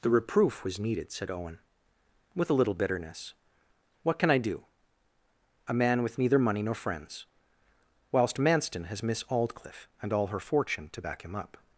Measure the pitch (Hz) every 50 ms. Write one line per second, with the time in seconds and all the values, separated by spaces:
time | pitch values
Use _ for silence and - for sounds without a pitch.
0 | - 120 117 117 113 - - 226 208 143 - - - 98 90 101 104 113 113 85
1 | 78 - - - - 92 95 90 87 82 82 - _ _ _ _ _ _ _ _
2 | _ _ _ _ _ _ _ 180 170 - 151 131 123 110 98 87 101 92 95 90
3 | 82 80 85 - - - - _ _ _ _ _ _ _ _ _ _ _ _ _
4 | _ 160 160 - - 165 139 131 113 110 85 - - _ _ _ _ _ _ _
5 | _ _ _ _ _ _ _ _ _ _ _ _ _ - 120 120 123 123 123 123
6 | 120 113 - - 127 120 139 139 127 113 101 104 104 110 113 - - 110 87 76
7 | 76 - - - - _ _ _ _ _ _ _ _ _ _ _ _ _ _ _
8 | _ _ - 131 123 120 - 131 135 156 165 156 - - - 90 85 87 107 101
9 | - 113 113 - - - 131 120 117 117 - - - 78 - - - _ _ _
10 | - 104 107 104 101 92 104 95 - - 151 147 139 - - - 78 78 - -
11 | 85 80 76 - - 82 95 101 - - - - _ _ _